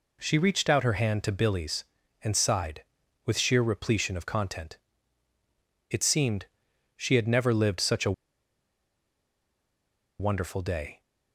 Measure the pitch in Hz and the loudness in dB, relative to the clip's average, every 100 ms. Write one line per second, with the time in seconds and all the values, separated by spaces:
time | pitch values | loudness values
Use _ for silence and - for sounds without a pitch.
0 | _ _ - 151 190 - - 143 123 98 | _ _ 0 2 2 0 2 2 2 0
1 | 110 107 - 95 110 92 78 - - _ | 0 0 -2 0 0 0 -4 -8 -10 _
2 | _ _ 110 101 - 101 85 76 _ _ | _ _ -4 0 0 0 -2 -10 _ _
3 | _ _ - 107 - 123 117 101 - 107 | _ _ -4 -2 2 2 2 -2 0 0
4 | - 90 - 110 98 - 80 - _ _ | 0 -6 -4 -4 -4 -8 -12 -18 _ _
5 | _ _ _ _ _ _ _ _ _ 110 | _ _ _ _ _ _ _ _ _ -2
6 | - 160 131 101 - _ _ _ _ _ | 0 2 0 0 -6 _ _ _ _ _
7 | - 127 110 123 123 110 107 95 - 113 | 2 2 4 2 2 2 2 0 -2 0
8 | 107 95 _ _ _ _ _ _ _ _ | 0 -2 _ _ _ _ _ _ _ _
9 | _ _ _ _ _ _ _ _ _ _ | _ _ _ _ _ _ _ _ _ _
10 | _ - 101 98 87 98 92 85 73 - | _ -4 -2 0 -2 -4 -4 -4 -6 -14
11 | _ _ _ | _ _ _